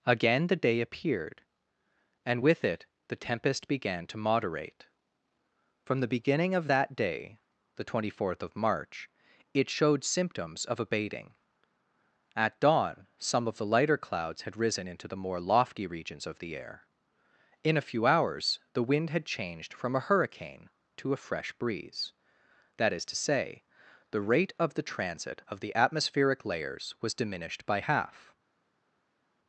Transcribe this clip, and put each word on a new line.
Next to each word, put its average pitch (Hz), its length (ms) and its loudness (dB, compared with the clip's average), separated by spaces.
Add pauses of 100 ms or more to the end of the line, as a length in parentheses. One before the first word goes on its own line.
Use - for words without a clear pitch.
Again 123 420 4
the 180 80 4
day 120 260 2
appeared 117 600 -4 (800)
and 120 180 0
with 160 220 4
it 87 200 0 (240)
the 117 80 -6
tempest - 500 -2
began 95 400 -4
to 110 120 -10
moderate. 107 680 -2 (960)
From 131 200 -2
the 120 60 0
beginning 139 460 2
of 170 140 0
that 135 300 2
day, 92 420 -4 (380)
the 107 80 -8
twenty 107 280 -2
fourth 92 300 -2
of 90 140 -8
March, 101 520 -2 (460)
it 135 160 2
showed 151 340 4
symptoms 90 600 -4
of 120 160 -4
abating. 104 560 -4 (1000)
At 110 240 0
dawn, 139 460 4 (140)
some 120 260 0
of 113 120 -2
the 110 80 -2
lighter 131 320 4
clouds 82 440 -4
had 101 140 -8
risen 107 320 0
into 90 180 -12
the 104 100 -8
more 92 240 -4
lofty 104 460 2
regions 82 400 -10
of 82 140 -10
the 82 160 -8
air. - 320 -12 (720)
In 156 160 2
a 139 100 -4
few 113 200 0
hours 127 500 2 (160)
the 123 100 2
wind 147 260 0
had 160 160 -4
changed 85 460 -8
from 123 220 -4
a 135 80 2
hurricane 120 680 -2 (260)
to 135 160 -4
a 135 100 -2
fresh - 300 -6
breeze, - 640 -6 (640)
that 107 140 4
is 85 140 -6
to - 100 -10
say, - 460 -2 (480)
the 107 120 0
rate 131 360 2
of 160 160 0
the 156 80 -2
transit - 680 -6
of 98 120 -8
the 107 160 -8
atmospheric 139 680 2
layers 80 560 -6
was 113 140 -2
diminished 92 500 -6
by 101 160 0
half. - 560 -2 (1160)